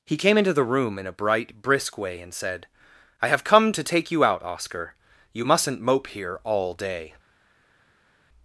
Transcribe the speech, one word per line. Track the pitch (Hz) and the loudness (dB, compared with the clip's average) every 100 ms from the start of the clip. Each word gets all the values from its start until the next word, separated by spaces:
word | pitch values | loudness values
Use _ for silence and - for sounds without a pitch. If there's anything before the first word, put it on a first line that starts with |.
He | - 156 | -4 2
came | 196 214 | 4 4
into | 202 | 4
the | 147 | 2
room | 120 135 120 98 | 2 0 -2 -6
in | 95 | -10
a | |
bright, | 87 104 110 - 110 | -4 0 0 -2 -8
brisk | 131 135 - - | 0 0 0 -8
way | 95 87 | -8 -8
and | 87 | -14
said," | - 98 90 - _ _ _ _ _ | -10 -8 -8 -14 _ _ _ _ _
I | 120 | 0
have | 143 | 0
come | - 214 220 | 6 6 6
to | 196 | -2
take | 139 170 165 | 0 -2 0
you | 165 | 2
out, | 123 90 | 2 2
Oscar. | 87 87 - 90 85 _ _ _ _ | -6 -10 -10 -10 -12 _ _ _ _
You | 113 | -8
mustn't | 120 165 - 117 | 0 2 0 -4
mope | 117 135 - | -2 -2 -2
here | 104 90 90 | -12 -10 -10
all | 110 104 90 | -4 -2 -2
day." | 87 98 87 78 _ _ _ _ _ _ _ _ _ _ _ _ _ | -6 -8 -8 -12 _ _ _ _ _ _ _ _ _ _ _ _ _